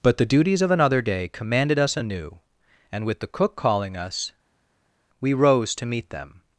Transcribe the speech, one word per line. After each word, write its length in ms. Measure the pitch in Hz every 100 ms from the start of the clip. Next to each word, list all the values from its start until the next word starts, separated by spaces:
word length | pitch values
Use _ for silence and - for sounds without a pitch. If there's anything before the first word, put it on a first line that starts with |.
But 140 | 127 -
the 80 |
duties 380 | 113 139 170 190
of 80 | 185
another 320 | 180 143 131
day 240 | 113 92 87
commanded 500 | - 110 120 147 147
us 180 | 143
anew, 440 | 147 113 92 76 90 _ _ _ _ _
and 140 | 104
with 160 | 107 107
the 80 | -
cook 260 | - 202
calling 440 | - 127 101 98 92
us, 340 | 92 - - _ _ _ _ _ _ _ _ _
we 140 | 131
rose 400 | 135 143 131 110
to 120 | - 120
meet 240 | 117 -
them. 320 | 71 71 92 _